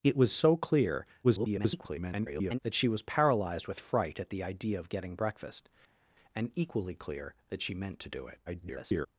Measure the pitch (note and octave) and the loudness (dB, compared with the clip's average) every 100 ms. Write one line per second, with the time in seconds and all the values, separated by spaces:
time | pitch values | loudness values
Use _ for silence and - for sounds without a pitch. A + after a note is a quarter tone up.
0 | C#3+ C#3 B2 - D#3+ E3 - D#3 G2 C#2 | 4 6 6 8 6 4 4 4 4 0
1 | - - B2+ G2+ A#2 G2 G#2 - - D#2 | -6 2 4 4 2 0 0 -2 -6 -6
2 | F2+ G2+ A2 C#3+ F#2+ B2+ A#2 - B2 G#2+ | -4 -4 -4 -2 -2 -2 -2 0 2 0
3 | - - D3+ A#2 F2+ F2 - F#2+ - B2 | 0 2 4 4 0 -4 -6 -10 0 0
4 | E2 - F#2+ G2 F#2 F#2+ A2 G2 - G2 | 0 -6 -6 -6 -6 -4 -4 -4 -4 -6
5 | F2+ F2 G#2+ - C2+ - _ _ _ _ | -6 -4 -4 -4 -10 -10 _ _ _ _
6 | _ _ _ A2 A#2+ - E3 A#2 F2+ E2 | _ _ _ -6 -6 -4 -2 -2 -4 -8
7 | - C#2+ C#2+ _ _ F#2+ - F#2 G2 - | -8 -8 -10 _ _ -8 -6 -6 -8 -8
8 | - C2+ B1+ - - F2+ F2 C2 - F2+ | -10 -10 -12 -14 -10 -10 -8 -10 -2 0
9 | C#2 | 0